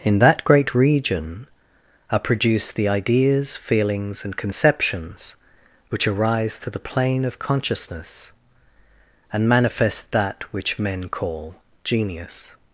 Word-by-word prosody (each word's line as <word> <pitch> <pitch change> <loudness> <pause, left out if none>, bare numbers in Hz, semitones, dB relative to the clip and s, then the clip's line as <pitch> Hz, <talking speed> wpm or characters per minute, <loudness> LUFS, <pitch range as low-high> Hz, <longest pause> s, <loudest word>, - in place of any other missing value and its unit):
In 105 -1 +3
that 160 - +7
great 145 -2 +5
region 125 - +1 0.6
are - - +1
produced 115 -2 +1
the 105 -2 0
ideas, 130 +8 +2
feelings, 100 -2 -1
and 100 -2 -7
conceptions 100 - 0 0.5
which - - 0
arise 110 +1 0
to - - -8
the - - -8
plane 130 0 -1
of 125 -2 -4
consciousness 140 -1 -4 1.0
and 110 +1 0
manifest 120 -1 +2
that - - -1
which - - -3
men 95 -3 -4
call 80 0 -7 0.3
"genius." 100 -8 -4
110 Hz, 120 wpm, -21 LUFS, 100-130 Hz, 1.0 s, that